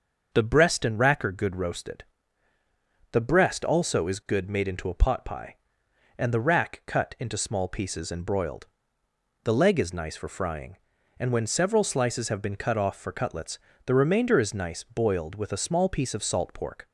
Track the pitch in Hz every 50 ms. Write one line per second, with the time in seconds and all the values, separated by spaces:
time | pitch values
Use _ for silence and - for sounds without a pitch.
0 | _ _ _ _ _ _ _ 117 110 113 127 143 165 170 - - - 120 110 104
1 | 127 135 147 - - 104 90 98 104 98 90 90 90 87 85 - - - - -
2 | - _ _ _ _ _ _ _ _ _ _ _ _ _ _ _ _ _ _ _
3 | _ _ - 117 117 120 151 185 180 120 - - - - 143 170 175 - - 107
4 | 82 90 98 104 _ - 104 98 92 98 104 101 98 95 92 87 - 95 87 _
5 | - 127 123 - _ - - 60 57 - - _ _ _ _ _ _ _ _ _
6 | _ _ _ - 123 120 117 113 113 156 175 151 113 - - - _ - - 135
7 | - - - _ 131 110 - 101 - - 113 98 92 90 - - 101 90 - -
8 | 80 - 87 87 87 104 101 98 90 76 62 55 - _ _ _ _ _ _ _
9 | _ _ _ _ _ _ _ _ _ 117 110 120 170 202 202 143 95 87 90 87
10 | 80 78 - - - 78 - - 95 87 82 73 65 65 90 _ _ _ _ _
11 | _ _ _ - 120 127 120 117 113 107 - - 175 196 226 220 196 - - 143
12 | 123 120 - - 113 - 113 98 104 104 101 - - 123 113 107 101 98 - -
13 | - 98 - - 135 - - 80 80 - - - _ _ _ _ _ - 127 131
14 | 139 156 185 226 247 240 233 151 110 - - 101 90 85 80 - - _ - 117
15 | 117 107 95 87 78 80 80 104 104 - 104 98 - - 170 170 185 185 - -
16 | 135 - - 107 - - - 92 85 - _ - 82 65 - - - _